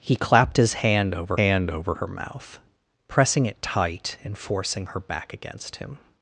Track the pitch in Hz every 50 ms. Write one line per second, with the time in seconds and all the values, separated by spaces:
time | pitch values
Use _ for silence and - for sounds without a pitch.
0 | _ - 131 - - - 127 117 131 - - - 117 - - - - 110 104 104
1 | 98 95 87 85 85 95 95 90 104 98 98 95 92 85 80 80 82 90 82 -
2 | - 98 95 90 87 - - 131 - - - - _ _ _ _ _ _ _ _
3 | _ - - - 135 - - 151 131 107 - _ - - - 107 90 85 85 -
4 | - - - - - 107 104 - - - 104 95 95 - - 101 95 90 - 95
5 | - - 82 78 - - - - - - - - - - - - - - 143 -
6 | _ _ _ _